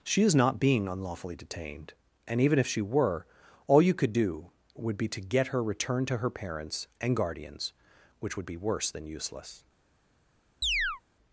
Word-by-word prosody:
She 200 - +3
is 215 - +6
not 130 -4 +5
being 130 -7 +4
'unlawfully 90 -1 -7
detained'; 75 -4 -11 0.3
and 115 +2 0
even 145 +3 +5
if 130 - +5
she 110 - -1
were, 125 +9 +1 0.4
all 140 +2 +10
you 185 +3 +5
could 110 - 0
do 90 -7 -1 0.2
would 115 -2 -5
be 110 0 -2
to 110 - -5
get 130 +7 +1
her 130 -3 -1
returned 125 +4 -1
to 125 -2 -1
her 125 +2 0
parents 80 -7 -7
and 125 +1 +1
guardians, 85 -8 -4 0.5
which - - -5
would 95 - -6
be 85 -1 -9
worse 105 +5 -1
than 75 - -11
useless. 75 -2 -9
110 Hz, 170 wpm, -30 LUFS, 90-130 Hz, 0.5 s, all